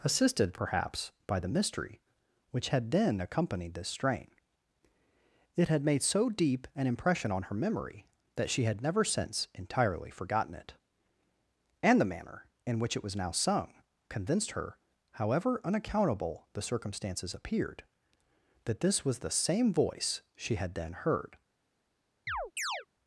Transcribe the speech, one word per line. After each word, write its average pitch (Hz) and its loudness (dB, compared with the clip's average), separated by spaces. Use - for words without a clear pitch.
Assisted, 147 4
perhaps, - -2
by 95 2
the 87 -2
mystery, 131 -2
which - -4
had 120 2
then 147 2
accompanied 90 -2
this 87 -6
strain, 127 -2
it 170 4
had 151 2
made 147 4
so 226 2
deep 143 0
an 139 0
impression 127 2
on 95 0
her 101 -6
memory, 104 -4
that 117 0
she - 2
had 110 0
never 170 2
since - 0
entirely 92 0
forgotten 98 -2
it; - -14
and 226 8
the 101 2
manner, - -10
in 117 0
which 117 0
it 110 -4
was 98 -6
now 92 0
sung, 156 0
convinced 139 -2
her, - -6
however 156 0
unaccountable 170 0
the 104 -6
circumstances 98 -4
appeared, - -4
that 113 -4
this 196 2
was 131 0
the 80 -4
same 208 2
voice - 0
she - -2
had 90 -2
then 82 -6
heard. - -2